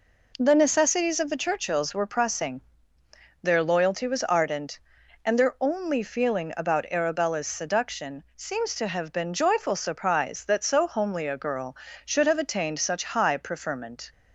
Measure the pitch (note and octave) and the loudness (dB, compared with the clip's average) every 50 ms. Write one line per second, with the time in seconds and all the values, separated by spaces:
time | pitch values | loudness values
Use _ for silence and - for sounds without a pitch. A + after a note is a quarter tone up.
0 | _ _ _ _ _ _ _ - B3 C4+ D4 D4+ D4+ C#4+ - D#4 D#4 D4 - F4+ | _ _ _ _ _ _ _ 2 4 6 8 8 6 6 4 4 2 4 2 2
1 | E4+ E4+ D#4+ D#4+ D#4+ C#4+ D#4 C4 - F4 F#4 - - - E3 D3 D3 - - G3 | 0 0 0 0 -2 -2 -2 -4 -2 -4 -4 -4 -2 -2 0 0 0 0 -2 -2
2 | G3+ G3+ - A#3+ A#3+ A3+ - - E3 C#3 B2+ B2+ _ _ _ _ _ _ _ _ | -4 0 0 0 0 0 0 -4 -4 -4 -6 -10 _ _ _ _ _ _ _ _
3 | _ _ - - - - _ _ - F3+ E3+ E3 D#3+ D#3+ E3+ F3 F3+ F#3+ F#3+ - | _ _ -20 -20 -20 -20 _ _ 0 2 4 4 4 4 4 4 4 4 2 0
4 | B3 B3 C4 B3+ - - F3+ E3+ D#3+ D3+ D3+ D3 D3 C#3+ - - _ _ _ _ | -2 -2 -2 -2 0 2 2 2 2 2 -2 -6 -6 -8 -12 -18 _ _ _ _
5 | _ _ - _ _ A3 A3+ A#3+ B3+ C4 - _ C4 C#4 E4+ F#4+ F#4 E4 D4 B3 | _ _ -20 _ _ 0 4 4 4 2 2 _ -2 0 0 -2 -2 0 0 -2
6 | G#3 - - A#3+ B3 B3 A3 F#3 E3 D#3+ - - E3 E3+ D#3+ D3+ - - - F3 | -2 -2 -2 0 2 2 2 0 -2 -4 -6 -4 0 2 2 2 0 -2 -2 0
7 | E3+ E3 E3 F3 E3+ E3 E3 D#3 D3 - - - E3 D3+ G3 A3 B3 - - - | 0 0 2 2 0 2 0 -2 -4 -6 -8 -8 -4 0 0 0 0 0 -8 -10
8 | D3 C#3 C#3 C#3 - _ _ - - - F#4+ A4+ A#4 G#4+ - - A#3 G3 E3+ F3+ | -8 -10 -10 -12 -16 _ _ -16 -10 -6 -2 -2 -2 -2 -2 -4 -4 -4 -4 -4
9 | E3 D#3 - F3 E3+ F3 F3+ - D#4 F4+ G#4+ A4+ - C4+ G3 - - F3+ D#3+ - | -6 -4 -4 -4 -4 -2 -2 0 2 2 2 2 0 -2 -4 -2 -4 -6 -6 -2
10 | - F#3+ F3 D#3 C3+ - - - - - G#3 G3+ - - C#4 C#4+ E4+ E4+ - A3 | 0 2 2 2 0 -2 -6 -12 -2 0 0 0 2 2 2 2 2 2 0 -2
11 | G#3 G#3 F#3+ E3+ D#3 C#3+ C#3 C#3 - D3+ C#3 C3 C3 B2+ C3+ - - - - - | -2 -2 -2 -4 -4 -4 -4 -4 -4 -4 -4 -4 -6 -8 -12 -14 -18 -18 -20 -18
12 | _ - - C#4+ D4 D4 D#4+ D#4 D#4 - - G3+ E3 D#3 D#3 D3 - - F3+ E3+ | _ -2 2 2 4 4 4 2 0 -4 -2 -2 -2 -2 -2 -4 -2 -2 -2 -4
13 | - - - A#3 G3+ E3 C#3+ C#3 - - F3 - - E3 C#3+ B2 A#2+ A#2 A#2+ - | -4 -4 0 2 2 2 2 0 -4 -8 -10 -6 -4 -6 -6 -6 -8 -14 -14 -16
14 | - - _ _ _ _ | -18 -20 _ _ _ _